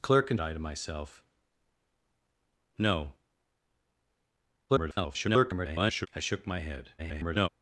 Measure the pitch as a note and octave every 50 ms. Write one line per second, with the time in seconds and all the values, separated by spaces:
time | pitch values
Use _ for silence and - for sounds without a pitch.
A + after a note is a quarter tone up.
0 | - - C3+ C3+ C3+ - B2 G2+ D#2+ D#2 D#2+ D#2+ D#2 D#2 D2+ - - - D#2 D2+
1 | D2+ - - - _ _ _ _ _ _ _ _ _ _ _ _ _ _ _ _
2 | _ _ _ _ _ _ _ _ _ _ _ _ _ _ _ - A2 G#2+ F#2+ D#2+
3 | D2 C#2+ - _ _ _ _ _ _ _ _ _ _ _ _ _ _ _ _ _
4 | _ _ _ _ _ _ _ _ _ _ _ _ _ _ C3+ C3+ D#2+ D#2+ - G#2
5 | F2 D2 - - - G2+ A2 B2 - - F#2 F2+ F2+ D2+ D2+ E2 G2 A2 - -
6 | - - - F2 - - G#2 F#2+ - G2 F#2 F2 D#2+ D2+ D2 C2 - - - -
7 | D#2+ D#2+ E2 D2+ E2 E2+ E2 G2+ G2 E2+ _ _